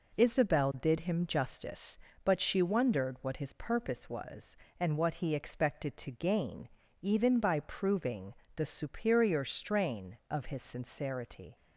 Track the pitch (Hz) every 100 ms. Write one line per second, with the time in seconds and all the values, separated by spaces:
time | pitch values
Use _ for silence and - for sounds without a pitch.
0 | _ - 233 - 214 151 139 131 160 160
1 | 175 170 175 151 127 - - - - -
2 | - - - 185 - 190 175 214 262 156
3 | 131 131 131 - 139 - - 240 240 123
4 | - 117 - - - - - _ 175 151
5 | 165 - 165 147 - - 151 - 156 -
6 | - 120 170 214 123 82 - - _ _
7 | 190 208 247 247 208 151 - - 196 196
8 | 131 107 95 - _ - 151 - 151 -
9 | 220 233 226 151 135 - - 208 175 110
10 | 92 - _ 147 - 131 - 127 123 -
11 | 139 127 117 - 87 - _